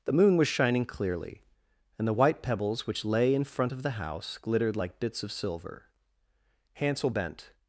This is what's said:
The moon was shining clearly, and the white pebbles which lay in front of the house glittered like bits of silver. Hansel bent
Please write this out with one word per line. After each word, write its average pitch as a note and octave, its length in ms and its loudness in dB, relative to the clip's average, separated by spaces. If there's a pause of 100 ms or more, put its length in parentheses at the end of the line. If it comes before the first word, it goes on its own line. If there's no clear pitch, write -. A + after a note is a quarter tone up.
The C3+ 80 0
moon F#3 220 6
was D#3+ 120 4
shining B2 380 2
clearly, F#2 580 -6 (560)
and A2 80 0
the A2 100 0
white C#3 240 4
pebbles A2 460 -2
which A2 180 -6
lay A#2 300 2
in C#3 80 0
front B2+ 280 -2
of C3 120 -8
the B2 200 -6
house D#2 360 -8
glittered A2 400 0
like F#2 240 -6
bits A#2 240 -4
of G#2 80 -8
silver. E2+ 580 -8 (840)
Hansel C#3+ 360 0
bent F#2+ 440 -4 (180)